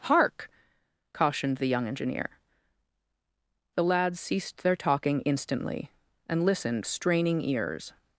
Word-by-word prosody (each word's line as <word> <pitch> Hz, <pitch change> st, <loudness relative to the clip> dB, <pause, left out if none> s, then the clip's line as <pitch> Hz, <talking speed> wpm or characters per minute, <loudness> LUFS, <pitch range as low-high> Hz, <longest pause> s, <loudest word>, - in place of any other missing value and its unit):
"Hark!" -, -, +4 dB, 0.6 s
cautioned 140 Hz, -2 st, +1 dB
the 135 Hz, -, -1 dB
young 125 Hz, -2 st, +1 dB
engineer. 130 Hz, +2 st, -4 dB, 1.4 s
The 175 Hz, -, +3 dB
lads 180 Hz, 0 st, +2 dB
ceased 190 Hz, +1 st, -4 dB
their 180 Hz, 0 st, +4 dB
talking 145 Hz, -2 st, +1 dB
instantly 140 Hz, -2 st, -2 dB, 0.3 s
and 165 Hz, +1 st, 0 dB
listened 120 Hz, -, +1 dB
straining 170 Hz, -2 st, +2 dB
ears. 140 Hz, -, -3 dB
145 Hz, 110 wpm, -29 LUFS, 135-175 Hz, 1.4 s, Hark